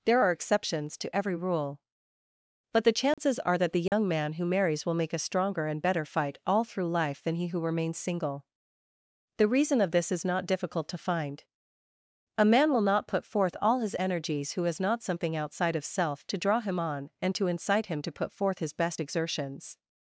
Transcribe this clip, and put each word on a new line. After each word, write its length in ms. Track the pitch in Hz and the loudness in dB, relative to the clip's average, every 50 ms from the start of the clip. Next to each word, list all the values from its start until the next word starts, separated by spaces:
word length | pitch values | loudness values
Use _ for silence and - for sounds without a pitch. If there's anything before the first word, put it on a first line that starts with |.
| _ | _
There 180 | 220 233 254 | 4 4 6
are 100 | 240 185 | 6 4
exceptions 640 | 170 - - - 208 208 - - 170 151 147 151 - | 2 0 0 0 0 0 0 -2 -4 -4 -4 -6 -8
to 180 | - - - - | -8 -8 -4 -2
every 220 | 196 196 208 180 | -2 -2 -2 -2
rule; 460 | 170 175 185 175 160 147 139 147 - _ _ _ _ _ _ _ _ _ _ _ _ _ _ _ _ _ _ | -2 0 0 0 0 0 -2 -6 -10 _ _ _ _ _ _ _ _ _ _ _ _ _ _ _ _ _ _
but 140 | - 226 220 | 0 4 4
the 120 | 233 220 | 4 2
chances 400 | - - 277 302 - - 285 247 - | 4 2 2 0 2 2 0 0 0
are 180 | - 175 180 | 0 0 2
that 160 | 175 180 165 - | 2 2 2 2
the 80 | 180 | 0
young 260 | 170 185 202 220 214 | 0 2 0 2 2
man 260 | 185 165 156 151 151 156 | 2 0 0 -2 -2 -2
who 120 | 165 180 | -2 -2
marries 400 | 175 180 196 196 170 151 151 - | 0 2 2 2 2 0 0 -2
will 80 | 170 165 | -2 0
make 180 | 170 165 156 | 0 0 -2
a 60 | - | -2
stronger 480 | 156 - - - 185 185 202 190 165 156 | -6 -6 -2 -2 0 0 0 -2 -2 -2
and 160 | 156 151 156 | -2 -4 -2
better 240 | 151 180 185 170 151 | 0 0 0 0 -2
fight 320 | - - 165 147 143 139 - _ | -2 -2 -2 -2 -2 -6 -6 _
all 180 | - 190 220 233 | 0 0 0 0
through 240 | - - 196 180 | -2 -4 -4 -2
life 340 | 170 170 170 160 147 139 - | 0 0 0 -2 -2 -4 -4
than 140 | _ 165 165 | _ -2 -2
he 120 | 170 180 | -2 -2
who 120 | 170 170 175 | -2 -2 -2
remains 380 | 165 165 165 165 165 165 165 | -2 0 0 0 -2 -2 -4
single. 480 | - - 185 175 170 160 143 139 143 - _ _ _ _ _ _ _ _ _ _ _ _ _ _ _ _ _ _ | -4 -6 -4 -4 -2 -4 -4 -4 -6 -12 _ _ _ _ _ _ _ _ _ _ _ _ _ _ _ _ _ _
The 140 | - 214 208 | 2 2 4
reason 320 | 240 269 294 - 285 233 | 4 2 4 4 4 4
of 100 | 202 170 | 4 4
this 180 | 160 175 175 - | 2 0 2 2
is 140 | 185 170 - | -4 -2 0
not 220 | 180 180 185 - | 0 -2 -2 0
difficult 420 | 170 185 - - 160 - 170 151 | 0 -2 -2 -2 -4 -2 -4 -4
to 100 | - - | -4 -8
find. 460 | 160 - - 175 165 151 143 143 - _ _ _ _ _ _ _ _ _ _ _ _ _ _ _ _ _ _ _ | -6 -4 -2 -2 -2 -2 -4 -8 -10 _ _ _ _ _ _ _ _ _ _ _ _ _ _ _ _ _ _ _
A 80 | - 214 | 4 6
man 260 | 214 226 262 302 311 | 6 6 6 6 4
will 160 | 285 233 202 | 2 2 2
not 200 | 196 196 208 - | 2 2 0 0
put 180 | - - 180 - | 0 -4 -4 -4
forth 320 | - - 208 190 180 - - | -2 0 0 0 0 0 0
all 220 | - 214 247 254 | 0 0 2 2
his 120 | 233 202 - | 0 -2 -2
energies 540 | - 185 190 180 170 160 - 151 143 143 - | -2 -2 0 -2 -2 -2 -2 -2 -2 -2 -4
who 100 | - 190 175 | -4 -2 -2
has 140 | 175 165 - | -2 0 0
not 220 | 190 196 226 233 | -2 -2 -2 -2
something 340 | - - 170 170 - 165 160 | -2 -4 -4 -2 -2 -2 -2
outside 400 | 156 151 147 - - 185 170 165 | -2 -4 -6 -2 -2 0 0 0
of 80 | 156 - | -2 -4
self 440 | - - - 175 156 143 - - | -4 -2 0 0 0 -2 -6 -6
to 100 | - - | -6 -6
draw 220 | 175 - 196 208 240 | -2 2 2 2 2
him 180 | 214 208 180 | 0 -2 -2
on 320 | 180 165 160 147 139 139 - _ _ | -2 -2 -2 -4 -4 -6 -10 _ _
and 140 | - 185 190 | -2 -2 0
to 140 | - 202 | 2 0
incite 400 | 180 175 165 - - 196 214 220 | 0 0 -2 0 0 0 0 2
him 160 | - 170 147 143 | -2 -4 -4 -4
to 80 | 165 | -6
put 200 | 147 - 175 - | -4 -4 -6 -6
forth 280 | _ - 202 196 185 - | _ -2 -2 -2 0 -2
his 140 | 170 147 - | -4 -6 -2
best 280 | - 170 170 - - | -2 -2 -2 -2 -4
exertions. 800 | 156 - - 170 160 165 - - 143 135 139 139 - - - _ _ _ _ _ | -6 -4 -2 -2 -2 -2 -4 -4 -6 -6 -8 -12 -14 -18 -20 _ _ _ _ _